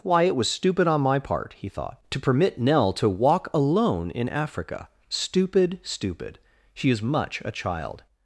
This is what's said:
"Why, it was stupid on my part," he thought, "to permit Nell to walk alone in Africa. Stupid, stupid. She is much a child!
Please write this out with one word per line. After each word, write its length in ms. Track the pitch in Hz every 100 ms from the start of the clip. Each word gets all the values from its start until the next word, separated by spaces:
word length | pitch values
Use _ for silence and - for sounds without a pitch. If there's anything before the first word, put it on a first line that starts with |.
"Why, 200 | 190 175
it 120 | 175
was 140 | 131 110
stupid 380 | - 185 185 170
on 140 | 156
my 180 | 135 135
part," 340 | - 78 -
he 160 | - 101
thought, 300 | - 53 - _
"to 100 | -
permit 400 | 139 127 190 -
Nell 320 | 120 156 98
to 140 | 92 110
walk 420 | 92 127 180 -
alone 560 | 156 139 180 226 90 85
in 180 | 120 120
Africa. 600 | 147 151 - - - - _ _
Stupid, 720 | - - 185 185 190 180 180
stupid. 560 | - - 101 85 55 - _ _ _
She 160 | - 139
is 120 | 113
much 400 | 113 147 92 -
a 60 | -
child! 520 | - 98 85 58 - _ _